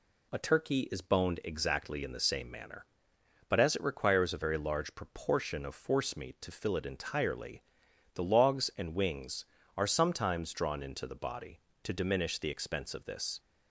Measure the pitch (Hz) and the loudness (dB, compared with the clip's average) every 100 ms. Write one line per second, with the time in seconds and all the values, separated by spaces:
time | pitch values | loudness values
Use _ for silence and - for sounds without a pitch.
0 | _ _ _ 123 - 156 - 135 - 95 | _ _ _ -6 2 2 2 0 0 -6
1 | - 95 92 87 - 78 85 73 - 76 | 4 4 4 0 -6 -2 0 0 -2 -6
2 | 69 62 - 67 60 - 107 - - _ | -6 -2 0 0 -6 -12 -12 -14 -16 _
3 | _ _ _ _ _ 101 143 - 143 - | _ _ _ _ _ 4 6 4 -2 2
4 | 104 95 87 82 78 78 76 76 76 - | 6 6 4 0 0 0 0 -2 -2 -10
5 | 80 - - 143 - 76 69 - - 135 | -12 -6 0 0 0 -6 -6 -8 0 0
6 | - - 131 - - - 107 87 67 67 | 0 -6 -10 -10 -14 -4 0 0 -2 -8
7 | - 151 113 62 57 - _ _ _ _ | -4 -2 -2 -2 -8 -14 _ _ _ _
8 | _ - 87 110 135 135 - - 87 82 | _ -4 4 8 6 4 -2 -2 -4 0
9 | 95 71 65 - - _ _ - 101 - | 0 0 -8 -10 -12 _ _ -2 0 4
10 | 170 - 104 85 82 - 80 73 69 - | 2 2 0 0 -4 -2 -2 -2 -6 -8
11 | 65 65 - 123 - - _ _ - 95 | -8 -6 -6 -6 -12 -16 _ _ -8 -2
12 | 92 95 85 - 76 71 - 78 67 - | 0 2 0 -2 -4 -4 -6 -6 -6 -10
13 | - - - - _ _ _ | -10 -8 -6 -8 _ _ _